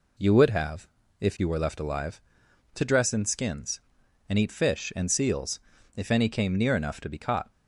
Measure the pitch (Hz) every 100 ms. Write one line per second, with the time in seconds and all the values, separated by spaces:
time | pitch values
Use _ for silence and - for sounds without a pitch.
0 | _ _ 98 107 147 95 76 78 - _
1 | _ _ 101 - 87 80 78 - 76 71
2 | 73 - _ _ _ _ _ - 131 135
3 | 120 110 101 - 120 71 - - _ _
4 | _ _ - 196 214 - 160 80 - -
5 | 90 - 135 73 67 - _ _ _ -
6 | 110 117 113 113 98 92 120 113 76 -
7 | - 78 - 117 - _